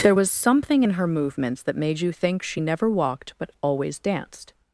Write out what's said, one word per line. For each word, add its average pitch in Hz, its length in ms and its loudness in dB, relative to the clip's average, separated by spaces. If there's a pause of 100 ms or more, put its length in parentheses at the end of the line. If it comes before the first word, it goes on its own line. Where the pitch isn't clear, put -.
There 202 140 6
was 190 180 2
something 277 520 2
in 220 100 2
her 180 160 0
movements 139 560 -2
that - 120 -4
made 156 260 -2
you 175 120 0
think 180 300 -2
she - 180 -6
never 160 300 0
walked 147 500 -2
but - 120 -8 (100)
always 143 360 -2
danced. - 560 -6 (200)